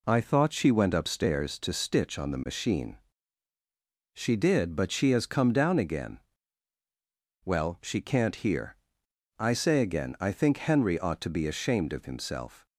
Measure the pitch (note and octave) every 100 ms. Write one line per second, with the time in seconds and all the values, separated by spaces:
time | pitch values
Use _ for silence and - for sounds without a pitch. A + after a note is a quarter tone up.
0 | - A#2 - C#3+ D3+ - C#3+ A2 G2 E2+
1 | D#2 - E2+ C#2+ C#2+ - - E2 - C3+
2 | D#2 - C#2+ C2+ C2 - B2 E2 A#1 -
3 | _ _ _ _ _ _ _ _ _ _
4 | _ - - A2 F3 F3 F2 E2 F#2 -
5 | C#3 A#2+ - - B2 A#2+ D#3 F3+ E2+ D#2
6 | A#1 G#1 _ _ _ _ _ _ _ _
7 | _ _ _ _ - F2 D#2+ F2 - G#2+
8 | - C3 A2 - A2 C#2+ A1 - _ _
9 | _ _ _ - A2+ A#2+ E3+ D3+ G#2+ D#2+
10 | C2 - F#2+ G2+ D3+ C#3 - D3+ G#2+ E2+
11 | F2+ D#2 F2 E2 D2+ - - A#2 D2+ D2
12 | - B1+ - B1+ A#1+ - _